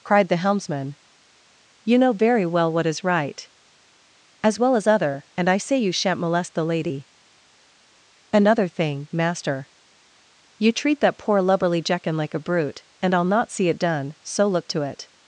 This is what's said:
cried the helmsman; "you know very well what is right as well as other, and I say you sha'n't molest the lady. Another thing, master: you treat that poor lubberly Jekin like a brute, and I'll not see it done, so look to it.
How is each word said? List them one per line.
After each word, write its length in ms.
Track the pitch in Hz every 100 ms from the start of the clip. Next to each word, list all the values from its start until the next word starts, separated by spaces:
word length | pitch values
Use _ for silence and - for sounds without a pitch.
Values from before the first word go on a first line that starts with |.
cried 260 | - 208 190
the 60 | 175
helmsman; 580 | 196 202 - 143 135 143 _ _ _ _ _ _ _ _
"you 140 | - 247
know 160 | 254
very 320 | 196 220 240
well 260 | 170 170 165
what 140 | 165
is 180 | 160 156
right 460 | 185 175 139 - - _ _ _ _ _ _ _ _ _
as 140 | 220 208
well 180 | 254
as 120 | 247 214
other, 380 | 214 156 139 _ -
and 120 | 180
I 80 | 196
say 200 | - 269
you 140 | 202
sha'n't 280 | 170 196 180
molest 360 | 170 170 180
the 100 | -
lady. 420 | 160 165 170 139 - _ _ _ _ _ _ _ _ _ _ _ _
Another 340 | 208 202 226 180
thing, 420 | - 156 143 143
master: 580 | 165 165 175 - 135 131 _ _ _ _ _ _ _ _ _
you 140 | 220
treat 300 | 226 285 294
that 180 | 277 -
poor 220 | - 202
lubberly 420 | 185 190 180 170
Jekin 340 | 156 175 180 160
like 180 | 151
a 40 | 156
brute, 460 | 151 175 143 - _ _
and 120 | 185
I'll 120 | 185
not 260 | 175 208 240
see 180 | - 180
it 100 | -
done, 360 | 175 156 139 -
so 240 | - - 202
look 200 | 175 -
to 140 | 165
it. 260 | 143 - - _